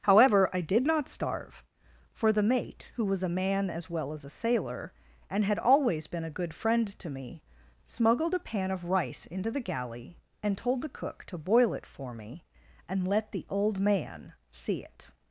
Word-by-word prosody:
However, 200 -1 +8
I 185 - 0
did 205 - +2
not 310 -3 +2
starve, - - -3 0.5
for 220 -2 +3
the 210 -1 +3
mate, 245 +4 -1
who 230 - 0
was 195 -1 0
a 185 - 0
man 190 +2 +1
as 170 +1 -5
well 155 -3 -3
as 155 -2 -10
a - - -10
sailor, 230 +9 -1 0.4
and 205 +1 +1
had 205 +1 +1
always 240 - +4
been 170 0 -4
a 165 - -4
good 170 +1 -4
friend 225 +4 +2
to 195 -3 -8
me, 135 -3 -8 0.4
smuggled 240 +10 +2
a 365 - +2
pan 195 - -3
of 185 -2 -4
rice 175 -7 0
into 190 +6 -4
the 280 - -2
galley, 125 - -6 0.2
and 205 -2 0
told 245 +3 0
the 310 - -4
cook - - -8
to 180 - -8
boil 220 +8 +4
it - - -6
for 130 -3 -9
me, 115 +8 -11 0.5
and 185 -1 -1
let 210 +3 +1
the - - -5
"old 200 0 +1
man" 195 - 0 0.2
see - - -3
it. - - -17
195 Hz, 195 wpm, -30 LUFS, 165-225 Hz, 0.5 s, However